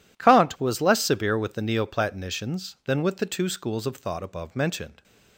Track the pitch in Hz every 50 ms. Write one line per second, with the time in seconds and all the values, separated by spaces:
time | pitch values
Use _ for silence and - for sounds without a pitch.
0 | _ _ _ _ - 233 262 233 170 147 - _ 135 127 113 - 151 180 220 214
1 | - - 139 101 110 101 107 110 107 104 - 113 107 110 113 113 107 - - 117
2 | 107 104 - 95 92 92 - - 104 120 165 185 - - - _ _ - 135 143
3 | 156 190 190 - 208 185 - - 180 185 185 - - 120 107 113 110 135 123 -
4 | _ 98 85 85 95 92 - 85 82 82 _ 127 143 165 170 - 85 76 - -
5 | _ _ _ _ _ _ _